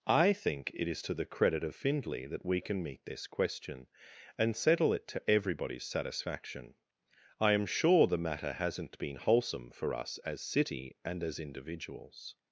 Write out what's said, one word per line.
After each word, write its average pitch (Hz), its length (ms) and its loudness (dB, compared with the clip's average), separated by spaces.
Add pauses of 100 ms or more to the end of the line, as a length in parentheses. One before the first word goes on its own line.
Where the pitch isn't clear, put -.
"I 156 280 6
think 73 400 -2
it 85 140 0
is 80 160 -2
to - 100 -4
the 78 120 -2
credit 80 380 2
of 78 120 -4
Findlay 82 500 -2
that 76 200 -8
we 92 140 2
can 95 240 -4
meet 69 220 -8
this - 220 -10
question - 600 -4 (500)
and 113 180 2
settle 156 380 4
it - 160 -2
to - 220 -6
everybody's 82 560 0
satisfaction. 69 880 -6 (640)
I 107 140 4
am 104 140 4
sure 160 400 6
the 85 120 0
matter 78 360 -2
hasn't 87 440 -4
been 69 180 -4
wholesome 69 560 2
for 71 240 -2
us - 300 -6
as 76 180 -6
city 67 640 -4
and 87 180 -4
as 80 160 -4
individuals." 73 1000 -10 (140)